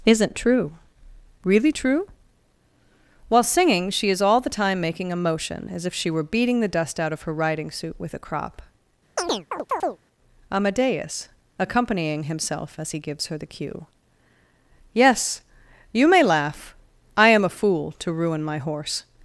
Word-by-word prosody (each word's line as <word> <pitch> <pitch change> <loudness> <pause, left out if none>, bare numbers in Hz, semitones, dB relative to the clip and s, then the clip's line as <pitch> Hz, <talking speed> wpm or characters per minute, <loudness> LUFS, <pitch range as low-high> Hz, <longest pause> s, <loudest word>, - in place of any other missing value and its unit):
Isn't 220 -2 +5
true, 240 -10 +1 0.7
really 210 +11 +5
true?" 295 +6 0 1.2
(While 240 +1 +6
singing 235 - +4
she 200 +1 +1
is 190 +1 +1
all 215 +5 +6
the 295 - -5
time 195 -5 0
making 175 +2 -4
a - - -3
motion 175 +5 -4
as 175 0 -8
if 180 - -4
she 175 - -2
were 160 0 -1
beating 240 +9 +1
the 215 - +1
dust 165 -4 -3
out 160 -1 -1
of 155 - -8
her 165 - -6
riding 155 0 -2
suit 160 +3 -8
with 165 - -10
a - - -9
crop) - - -8 1.9
AMADEUS 200 +6 -1 0.3
(accompanying 185 -8 -1
himself 155 -1 -5
as 155 0 -6
he 160 - -6
gives 150 -1 -6
her 160 - -8
the - - -13
cue) - - -11 1.1
"Yes, 250 0 +5 0.5
you 250 +6 +5
may 360 -1 +9
laugh. 150 - 0 0.4
I 215 +1 +10
am 215 -4 +7
a - - +2
fool 175 -5 -1
to 175 - -4
ruin 165 -1 -2
my 155 0 -5
horse 150 +1 -5
185 Hz, 155 wpm, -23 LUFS, 160-225 Hz, 1.9 s, I